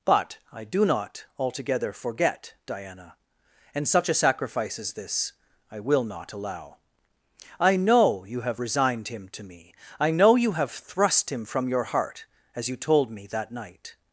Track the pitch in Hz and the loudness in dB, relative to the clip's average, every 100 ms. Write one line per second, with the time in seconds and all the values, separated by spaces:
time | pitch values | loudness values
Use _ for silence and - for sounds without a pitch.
0 | - 139 87 - _ 113 107 185 208 120 | 6 4 2 -14 _ -14 -6 0 2 2
1 | 104 - - - 131 131 131 127 110 - | -2 -14 -20 -6 -4 -4 -4 -2 -2 -4
2 | 123 117 165 - - _ - 101 98 92 | -8 0 0 -2 -16 _ -12 -10 -10 -16
3 | 87 - _ _ _ _ _ 147 147 180 | -20 -20 _ _ _ _ _ -6 2 2
4 | 170 151 143 - 127 123 107 - 104 - | 2 2 2 2 -4 -4 -4 -8 -10 -10
5 | 95 - - _ _ _ _ 107 110 143 | -8 -6 -6 _ _ _ _ -10 0 2
6 | 113 90 85 104 101 90 73 - _ _ | 2 -8 -10 -8 -8 -8 -14 -20 _ _
7 | _ _ _ _ - - 180 190 190 240 | _ _ _ _ -20 0 2 4 4 6
8 | 180 98 98 120 120 113 120 143 131 120 | 6 2 -6 -6 -4 -4 -2 2 2 0
9 | 104 113 98 - 98 87 85 _ - - | -8 -10 -12 -14 -14 -16 -20 _ -20 -2
10 | 156 165 208 247 233 165 139 - - 180 | 0 6 6 6 2 0 -2 -4 -10 0
11 | 196 - - 127 107 135 127 127 113 135 | 2 2 0 -8 -4 -4 0 -2 0 -2
12 | 82 - - _ _ - 120 123 - 156 | -2 -8 -20 _ _ -8 -6 -6 4 4
13 | 123 107 98 110 107 120 98 92 - - | 4 -6 -6 -6 -6 -10 -12 -14 -20 -20
14 | _ | _